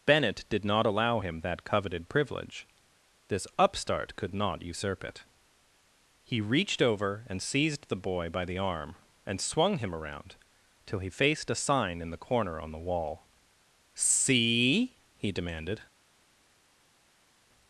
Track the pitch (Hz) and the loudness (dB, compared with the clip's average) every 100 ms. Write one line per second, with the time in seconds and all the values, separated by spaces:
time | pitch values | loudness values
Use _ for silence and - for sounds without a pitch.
0 | - 151 117 87 - 104 101 107 113 101 | 6 6 6 0 -2 -2 4 4 4 4
1 | 117 117 90 80 87 85 - 107 95 87 | 2 2 -2 -4 -4 -4 0 0 0 -6
2 | 85 147 139 - - - - _ _ _ | 0 0 0 -4 -10 -14 -18 _ _ _
3 | _ _ _ 101 - - 196 - - 85 | _ _ _ -4 -2 2 2 2 -2 -2
4 | 55 - 95 98 101 76 87 85 101 95 | -4 -6 -6 -2 -2 -2 -8 -4 -4 -4
5 | - - - _ _ _ _ _ _ _ | -8 -14 -20 _ _ _ _ _ _ _
6 | _ _ - 120 104 139 202 - 135 101 | _ _ -4 -2 2 0 0 2 2 2
7 | 101 101 120 92 - 139 156 143 - 101 | -2 -4 -6 -6 -2 0 0 -2 -6 -4
8 | 95 90 82 92 90 90 98 82 76 82 | -2 -2 -2 -4 -2 -2 -2 -2 -6 -12
9 | _ _ - 98 - - 185 180 107 82 | _ _ -8 -6 -2 2 2 2 -4 -6
10 | 76 71 92 - _ _ _ _ - 101 | -8 -10 -14 -20 _ _ _ _ -8 -6
11 | 95 - 135 151 - 120 - 139 98 85 | -6 2 2 2 -2 -2 2 2 2 -4
12 | 82 82 - 123 98 80 80 78 87 87 | -6 -8 -2 0 0 -4 -8 -8 -2 -2
13 | 78 78 _ _ _ _ _ _ _ - | -2 -8 _ _ _ _ _ _ _ -2
14 | - - - 127 117 117 123 180 247 _ | 2 2 4 4 6 4 4 4 2 _
15 | _ _ 104 92 87 80 80 110 - _ | _ _ -4 -2 -4 -6 -6 -6 -8 _
16 | _ _ _ _ _ _ _ _ _ _ | _ _ _ _ _ _ _ _ _ _
17 | _ _ _ _ _ _ | _ _ _ _ _ _